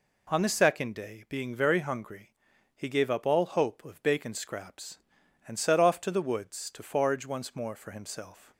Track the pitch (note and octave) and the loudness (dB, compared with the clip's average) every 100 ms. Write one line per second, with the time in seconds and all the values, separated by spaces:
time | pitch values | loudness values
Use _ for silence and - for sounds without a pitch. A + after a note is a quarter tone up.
0 | _ _ - D#3 G3+ - E3 - B2 G#2+ | _ _ -2 0 0 6 4 4 -6 -6
1 | G#2 A2 - C3+ B2+ A#2+ C#3+ F3 C#3+ B2 | -12 -14 -10 -6 -6 0 2 2 0 -6
2 | G#2+ G2+ G#2 _ _ _ _ _ C#3 C#3 | -8 -16 -20 _ _ _ _ _ -2 0
3 | C3 A#2 C3+ D#3 F3 - C3+ - - - | 2 0 2 2 2 2 0 -2 -20 -2
4 | D3 D3 B2 G#2+ - G2+ F#2+ - - - | 0 0 -2 -10 -8 -10 -10 -16 -18 -18
5 | _ _ _ _ - A2+ - D#3+ E3+ E3+ | _ _ _ _ -12 -2 2 6 6 4
6 | - F#3 C#3 A2+ G2+ - - - - C#3+ | -2 -2 0 -4 -4 -12 -12 -14 -4 0
7 | C#3 C3+ C3 C3 B2 C3 A2+ G#2 - G#2 | 2 0 -4 -8 -8 -8 -8 -10 -12 -12
8 | G2+ - G2 F#2 - | -10 -12 -12 -18 -20